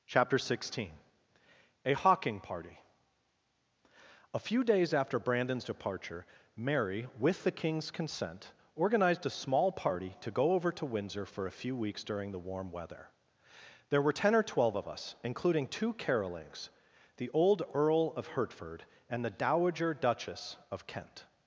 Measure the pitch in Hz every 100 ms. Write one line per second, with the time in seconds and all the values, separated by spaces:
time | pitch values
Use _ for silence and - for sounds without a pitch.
0 | - 135 123 135 - 127 - - 95 78
1 | _ _ _ _ _ - _ _ 131 139
2 | 190 185 135 104 - 90 85 82 - _
3 | _ _ _ _ _ _ _ _ _ -
4 | - - _ - - 233 233 202 170 151
5 | 135 123 113 123 127 127 113 107 107 95
6 | - 85 - - _ - 120 147 98 98
7 | 127 110 139 196 190 - 160 160 156 -
8 | 160 - 87 90 - - _ - 185 220
9 | 180 175 139 - - 135 190 - 156 90
10 | 92 - 117 107 147 185 170 170 143 110
11 | 101 101 98 - 95 - 123 131 107 98
12 | - 104 101 95 87 95 95 85 82 -
13 | - _ _ _ _ - - - _ 143
14 | 147 - 208 226 214 - 117 101 85 85
15 | - - 120 120 175 160 131 - 226 226
16 | - 123 95 87 73 - - _ _ _
17 | - - 123 156 180 202 - 143 151 160
18 | 160 - - - 107 - 82 82 - _
19 | _ 120 117 98 131 160 180 156 165 143
20 | 123 117 - 87 - - _ 98 - 107
21 | 87 - - _